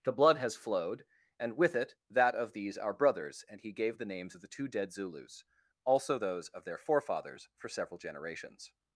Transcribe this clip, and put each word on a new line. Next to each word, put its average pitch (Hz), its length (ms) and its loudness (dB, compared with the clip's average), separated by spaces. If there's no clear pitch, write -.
the 127 100 0
blood 151 240 8
has 127 180 -2
flowed, 95 500 -2
and 117 180 -4
with 165 180 4
it 123 200 -2
that 123 260 6
of 113 180 -2
these 101 240 -4
our 101 160 -2
brothers," 95 560 2
and 104 120 -16
he 110 100 -8
gave 110 260 -2
the 113 80 -8
names 92 300 -8
of 87 80 -18
the 98 60 -18
two 139 220 -8
dead 98 240 -2
Zulus, 82 520 -10
also 135 340 2
those 92 320 -4
of - 160 -16
their 85 120 -8
forefathers 87 760 -2
for - 140 -12
several 87 280 -6
generations. 78 760 -12